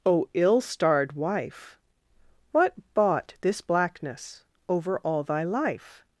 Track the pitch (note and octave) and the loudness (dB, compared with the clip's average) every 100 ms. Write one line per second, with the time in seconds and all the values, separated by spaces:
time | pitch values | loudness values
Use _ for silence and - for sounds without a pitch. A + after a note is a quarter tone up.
0 | - F3 - F3+ F3+ A#3+ - - D#3+ D3 | 2 2 0 0 2 2 0 -2 2 2
1 | C#3 D3 D#3 G3+ A#2 - - - _ _ | 0 -4 -4 -4 -8 -14 -20 -20 _ _
2 | _ _ _ _ _ D#4 F4+ - _ - | _ _ _ _ _ 2 2 0 _ 2
3 | G#3 D#3 - - F3+ G3+ - F3 F3 - | 2 2 -4 -4 -2 -2 -2 0 0 -4
4 | C#3+ - - - _ _ - F3+ E3 F#3+ | -12 -12 -16 -20 _ _ -4 -2 -2 -4
5 | D#3+ D#3 C#3+ D3+ E3 A#3 D4 A2+ - - | -2 -2 -2 -4 -2 -2 -4 -6 -14 -20
6 | _ _ | _ _